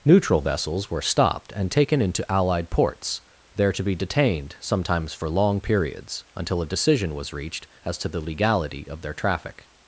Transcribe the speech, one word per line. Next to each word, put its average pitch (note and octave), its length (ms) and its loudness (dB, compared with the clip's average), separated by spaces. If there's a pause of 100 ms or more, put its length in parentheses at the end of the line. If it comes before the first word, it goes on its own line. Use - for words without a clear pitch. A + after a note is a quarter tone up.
Neutral C#3+ 380 6
vessels D#2 480 -2
were D#2+ 120 -2
stopped - 500 0
and G2 200 -2
taken D3 300 2
into F#2 300 0
Allied F#2 380 2
ports, - 520 -2 (340)
there G2+ 160 2
to F#2+ 120 -4
be F#2+ 120 0
detained F2+ 640 0
sometimes E2+ 540 -2
for D#2+ 160 -6
long G2 320 2
periods - 640 -2 (120)
until F2+ 260 -2
a D#2+ 60 -2
decision G2 460 0
was C#2+ 200 -8
reached D2 340 -10 (160)
as F2 160 -4
to - 100 -4
the E2+ 120 -4
legality D#2+ 680 0
of D2+ 140 -12
their D2 120 -8
traffic. - 560 -4 (180)